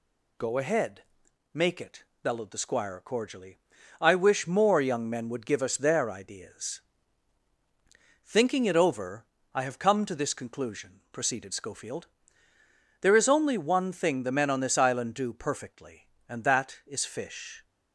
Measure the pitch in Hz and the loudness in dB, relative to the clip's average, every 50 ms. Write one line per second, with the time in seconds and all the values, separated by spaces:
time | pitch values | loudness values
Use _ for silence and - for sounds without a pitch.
0 | _ _ _ _ _ _ _ _ 123 117 117 135 131 147 214 226 156 104 101 - | _ _ _ _ _ _ _ _ -6 -4 -2 -4 -2 -2 -2 -2 -2 -4 -6 -16
1 | _ _ _ _ _ _ _ _ _ _ _ 143 170 180 175 - 123 - - - | _ _ _ _ _ _ _ _ _ _ _ -2 -2 -2 -2 -6 -16 -16 -16 -20
2 | _ _ _ _ _ 135 120 117 110 98 - 104 - - 139 123 104 101 92 92 | _ _ _ _ _ -4 -4 -4 -8 -10 -10 -10 -6 -4 -4 -4 -4 -4 -10 -12
3 | _ - 131 120 107 98 - 95 92 95 92 _ _ _ _ _ - - - _ | _ -8 -6 -6 -6 -8 -12 -18 -18 -20 -20 _ _ _ _ _ -20 -20 -10 _
4 | 160 160 180 180 180 208 202 - - 165 175 202 220 214 190 151 135 131 123 117 | 4 4 4 6 4 4 4 4 -2 -2 2 4 4 6 4 4 4 2 0 -2
5 | 117 113 117 117 117 117 120 120 110 - 147 123 135 120 - - 127 151 165 156 | -2 -4 -6 -6 -6 -6 -8 -8 -2 -2 -2 0 0 -4 -4 0 0 2 2 2
6 | 131 110 92 98 98 - 101 92 87 - _ _ - - - - _ _ _ _ | 0 -2 -6 -10 -14 -16 -18 -18 -18 -20 _ _ -10 -10 -10 -12 _ _ _ _
7 | _ _ _ _ _ _ _ _ _ _ _ _ _ _ _ _ _ _ _ _ | _ _ _ _ _ _ _ _ _ _ _ _ _ _ _ _ _ _ _ _
8 | _ _ _ _ _ - - 202 240 247 - 277 247 202 165 165 180 175 139 107 | _ _ _ _ _ 0 2 4 4 4 2 0 0 4 6 6 6 4 4 -2
9 | 95 90 95 113 _ _ _ _ _ _ _ 135 131 135 127 _ - 190 208 208 | -8 -10 -12 -14 _ _ _ _ _ _ _ -6 -6 -6 -10 _ 2 4 4 4
10 | 208 208 185 135 143 - - - 131 117 - 143 135 117 101 - - 92 95 98 | 0 -4 -4 -4 -4 -4 -4 -8 -10 -12 -6 -6 -6 -6 -6 -10 -16 -18 -20 _
11 | _ _ - 131 123 - 131 107 - 98 - - - 110 98 - - 107 131 170 | _ _ -10 -6 -6 -4 -6 -6 -10 -10 -10 -10 -8 -10 -12 -12 -12 -10 -10 -10
12 | - _ _ _ _ _ _ _ _ _ _ _ _ _ _ _ _ _ _ _ | -12 _ _ _ _ _ _ _ _ _ _ _ _ _ _ _ _ _ _ _
13 | - 185 208 220 208 254 277 311 311 285 254 202 143 147 180 185 185 190 175 - | 4 6 6 6 8 6 4 4 4 0 -2 -2 0 2 2 2 2 -2 -6 -2
14 | - 165 139 131 123 127 131 143 147 143 135 131 131 123 - 151 135 127 123 123 | -2 0 0 0 -2 -2 0 0 2 2 0 0 0 0 2 4 4 4 4 2
15 | 120 117 110 - 131 117 110 _ - 151 131 - - 95 _ - - 80 82 - | -2 -4 -4 -6 -6 -6 -6 _ -6 -6 -6 -6 -10 -18 _ -20 -20 -20 -20 -20
16 | _ _ _ _ _ - 120 117 107 139 135 131 135 - - - _ - 143 - | _ _ _ _ _ -12 -12 -2 2 4 4 4 2 -4 -16 -20 _ -12 -8 -8
17 | - - - 127 101 - - - - - - - _ _ _ _ _ _ | -8 -6 -6 -10 -10 -10 -12 -14 -14 -16 -16 -18 _ _ _ _ _ _